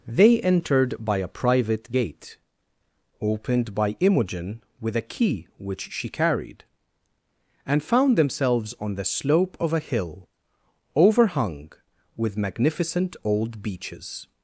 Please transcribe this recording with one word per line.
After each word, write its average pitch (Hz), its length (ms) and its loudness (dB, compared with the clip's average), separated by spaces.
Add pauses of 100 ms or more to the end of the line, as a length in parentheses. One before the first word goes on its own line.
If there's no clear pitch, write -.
They 202 340 6
entered 147 580 2
by 107 200 0
a 92 80 -2
private 117 640 0
gate, 113 460 -4 (840)
opened 110 540 -2
by 107 260 0
Imogen 110 640 0 (160)
with 110 160 -4
a 113 80 0
key 135 460 -2 (100)
which 98 320 -8
she - 200 -8
carried, 123 540 -4 (1000)
and 147 160 2
found 247 380 4
themselves 123 640 0
on 104 140 -4
the 95 100 -4
slope 170 560 0
of 160 120 0
a 165 60 0
hill 92 480 -4 (680)
overhung 147 760 2 (460)
with 110 200 -2
magnificent 151 880 0
old 107 400 -2
beeches. - 640 -10 (160)